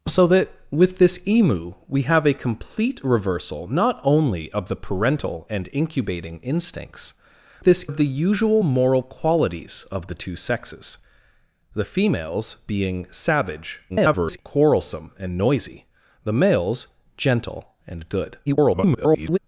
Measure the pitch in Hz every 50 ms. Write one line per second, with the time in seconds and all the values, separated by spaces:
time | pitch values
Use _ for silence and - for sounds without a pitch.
0 | _ - - - 180 170 185 190 170 - - - - - - 151 180 180 180 -
1 | 185 175 - - - 196 214 233 214 156 101 85 85 87 92 _ _ - 135 139
2 | 123 127 165 160 147 147 139 - - 143 113 - - - - - 220 247 269 -
3 | - 131 123 107 95 98 90 85 - - 80 76 82 92 123 165 202 247 214 -
4 | - 139 147 156 156 131 95 82 80 - - 104 92 - - - - - 101 92
5 | 104 127 151 143 - - 87 82 - - 110 98 90 - - 139 160 160 - 143
6 | 107 98 92 87 82 85 82 82 - 123 147 170 - - - - - - - -
7 | - - - _ _ _ _ _ _ _ - - - 185 180 - - - 143 147
8 | 151 139 131 139 160 190 214 190 226 214 214 220 202 151 127 127 127 131 131 131
9 | 127 - - - - 160 170 165 135 92 87 82 71 - - - - - 95 95
10 | 87 - 90 - - 95 87 - - - 123 110 - - - - - - - -
11 | _ _ _ _ _ _ _ _ _ _ _ _ _ _ - 104 98 - - 185
12 | 202 214 139 87 80 80 85 101 110 - - - _ - 107 98 98 92 92 90
13 | 85 - - - - - 156 147 104 92 76 78 82 - - - _ _ 92 98
14 | 185 156 151 92 85 80 - - _ - - 143 147 151 127 95 - - - 78
15 | 80 78 _ - 95 90 90 90 98 123 147 123 - - - - _ _ _ _
16 | _ _ _ _ _ 110 107 120 180 202 160 95 87 95 120 - - _ _ _
17 | _ _ _ - - 135 123 117 117 - - - - _ _ _ _ - 90 85
18 | 82 _ - 95 80 - - - _ 143 139 143 147 123 90 90 196 190 135 -
19 | - 151 156 - 156 156 165 196 _